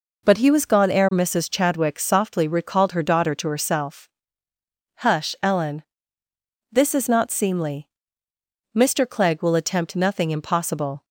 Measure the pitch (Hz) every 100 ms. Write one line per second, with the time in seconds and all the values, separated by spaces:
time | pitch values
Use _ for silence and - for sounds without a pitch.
0 | _ _ - 202 269 302 - 208 196 190
1 | 196 185 180 175 - - 180 165 156 -
2 | - 190 214 - 156 170 - 190 190 175
3 | 156 165 160 143 160 147 - 160 143 -
4 | - _ _ _ _ _ _ _ _ _
5 | 240 165 - - 196 190 151 147 _ _
6 | _ _ _ _ _ _ _ 226 285 285
7 | 247 233 - - 196 180 156 143 - _
8 | _ _ _ _ _ _ _ 214 262 -
9 | 254 - 180 160 170 165 - 180 165 175
10 | 185 196 165 156 - 170 165 131 143 139
11 | _